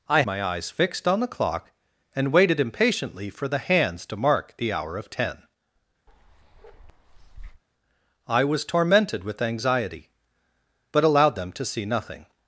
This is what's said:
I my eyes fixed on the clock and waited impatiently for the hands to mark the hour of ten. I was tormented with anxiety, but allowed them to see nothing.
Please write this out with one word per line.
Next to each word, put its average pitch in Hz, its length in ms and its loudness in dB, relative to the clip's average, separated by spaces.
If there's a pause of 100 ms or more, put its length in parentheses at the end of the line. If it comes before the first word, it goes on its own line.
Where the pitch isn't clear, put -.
I 151 180 4
my 98 180 -2
eyes 87 260 -4
fixed - 380 -2
on 196 120 2
the 247 80 -2
clock 85 440 -4 (440)
and 135 160 -2
waited 170 280 4
impatiently 117 720 -2
for 139 180 -8
the 135 100 -2
hands 127 480 0
to - 100 -10
mark 127 420 0
the 113 140 -2
hour 80 260 -4
of 110 120 -12
ten. 98 340 -6 (2750)
I 123 180 2
was 147 200 -2
tormented 170 580 2
with 104 180 -6
anxiety, 113 680 -2 (840)
but 151 120 4
allowed 147 320 6
them 90 180 -8
to 131 120 -8
see 107 200 -6
nothing. 104 420 -6 (200)